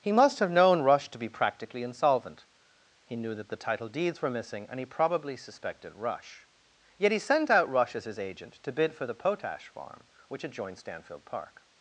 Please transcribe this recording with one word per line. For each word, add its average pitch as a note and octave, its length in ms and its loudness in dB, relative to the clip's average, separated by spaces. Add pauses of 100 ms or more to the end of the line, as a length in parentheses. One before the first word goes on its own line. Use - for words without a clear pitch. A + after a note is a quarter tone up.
He G3+ 100 -2
must C4+ 280 6
have G3 100 2
known F3 320 8
Rush C#3 280 4
to - 100 -14
be A2+ 100 -6
practically A#2 540 -4
insolvent, B2 640 0 (580)
he A#2+ 100 -10
knew A2+ 200 -4
that G#2 140 -12
the A2 60 -6
title A2+ 320 -6
deeds D#3+ 340 -4
were D3 80 -2
missing, A2 400 -6
and B2+ 100 -10
he C3 60 -8
probably D#3 520 -2
suspected F2+ 560 -12
Rush; G2 540 -8 (500)
yet G#3 140 2
he A3 80 0
sent D#4 300 0
out F#3+ 200 4
Rush B2+ 260 2
as A2 100 -8
his G#2+ 140 -8
agent F#2+ 360 -10 (100)
to D3 80 -6
bid D#3 240 0
for C3+ 120 -8
the A#2 100 -8
Potash F#3 540 -6
Farm, - 380 -18 (220)
which C3+ 160 -10
adjoined G#2 320 -10
Stanfield E2 480 -14
Park. - 380 -12 (180)